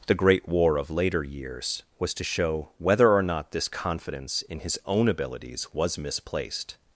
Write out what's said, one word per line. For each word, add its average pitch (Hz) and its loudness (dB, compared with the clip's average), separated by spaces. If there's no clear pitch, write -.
The 104 4
Great 95 6
War 85 4
of 71 -4
later 82 0
years 65 -8
was 90 -2
to - -6
show 80 -2
whether 107 6
or 101 6
not 85 -2
this 82 -4
confidence - -6
in 80 -8
his - -6
own 104 2
abilities 64 -4
was 82 -2
misplaced. - -8